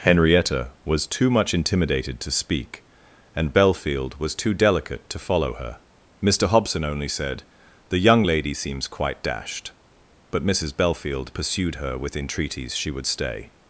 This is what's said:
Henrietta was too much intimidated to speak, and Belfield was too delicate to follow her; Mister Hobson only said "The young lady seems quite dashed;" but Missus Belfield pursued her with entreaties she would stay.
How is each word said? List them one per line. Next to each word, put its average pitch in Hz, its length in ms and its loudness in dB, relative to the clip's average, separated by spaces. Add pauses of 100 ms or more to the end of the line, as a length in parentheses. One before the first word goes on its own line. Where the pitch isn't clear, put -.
Henrietta 82 680 4 (140)
was 78 220 0
too - 240 0
much 113 240 2
intimidated 73 640 0
to - 120 -8
speak, - 520 -4 (520)
and 78 180 -2
Belfield 73 640 2
was 76 160 -4
too - 180 -2
delicate 92 580 2
to - 100 -10
follow 78 400 0
her; 60 180 -10 (460)
Mister 101 240 2
Hobson 101 360 2
only 73 240 -4
said 69 360 -6 (460)
"The 92 80 0
young 110 260 6
lady 78 320 0
seems 69 340 -6
quite - 360 -6
dashed;" - 480 -8 (580)
but 80 140 -2
Missus 80 280 0
Belfield 71 600 -2
pursued 82 440 -4
her 67 200 -6
with 69 180 -6
entreaties 71 600 -6
she - 160 -4
would 67 160 -6
stay. 55 460 -6 (180)